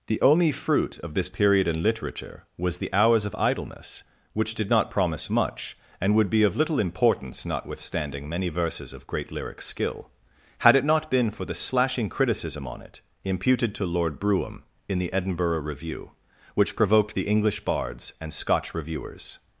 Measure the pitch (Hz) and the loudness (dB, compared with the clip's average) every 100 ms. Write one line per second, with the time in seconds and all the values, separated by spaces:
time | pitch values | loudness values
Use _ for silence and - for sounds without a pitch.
0 | - 110 131 170 170 131 - 143 71 - | -2 4 4 6 2 0 0 2 2 -4
1 | 82 80 90 - 101 98 87 80 98 113 | -4 -2 -2 2 4 4 2 2 0 0
2 | 69 - - - _ - 90 - 101 98 | -6 -8 -12 -14 _ -4 -2 -2 -2 2
3 | 113 113 101 - 113 147 76 - - - | 4 4 0 -2 -2 -2 -6 -10 -6 -8
4 | - _ _ 104 110 - 101 113 - - | -8 _ _ -2 -2 -2 2 2 2 0
5 | 90 78 - 113 85 - - - _ _ | 0 0 0 0 0 -4 -12 -12 _ _
6 | 98 107 104 107 104 101 156 147 90 - | 2 4 4 4 4 2 0 0 0 4
7 | 120 98 65 - 87 73 - 76 - 85 | 2 4 -4 -8 -4 -4 -4 -6 -4 -4
8 | 73 69 73 85 92 80 82 - 67 67 | -4 -6 -4 -2 -2 0 -2 -2 -8 -10
9 | - 78 73 78 64 55 - - 98 50 | -6 -6 -4 -6 -8 -2 -2 0 -4 -4
10 | - _ _ _ _ _ 117 131 147 156 | -14 _ _ _ _ _ 4 4 2 0
11 | - 127 113 - 92 - - 127 131 - | 2 0 0 -2 -6 -2 0 0 0 -2
12 | 104 - 127 107 80 76 65 53 50 - | -4 0 0 0 -2 -4 -6 -8 -12 -20
13 | _ _ 98 92 127 127 113 - 90 87 | _ _ -4 0 2 2 0 -2 -2 0
14 | 85 71 101 95 60 53 _ _ - 90 | 0 0 2 2 0 -8 _ _ -4 -2
15 | 90 95 92 87 87 82 76 67 82 62 | 0 -2 -2 -2 0 0 -4 -6 -6 -8
16 | 50 _ _ _ - - 101 - 101 107 | -10 _ _ _ -6 2 2 4 6 6
17 | 104 98 90 107 104 - - 78 64 62 | 4 -2 2 2 2 0 -2 -2 -2 -6
18 | - - 78 - - 87 - 85 76 78 | -8 -6 -6 -4 0 0 0 -6 -4 -6
19 | 55 - - - _ _ | -6 -10 -12 -12 _ _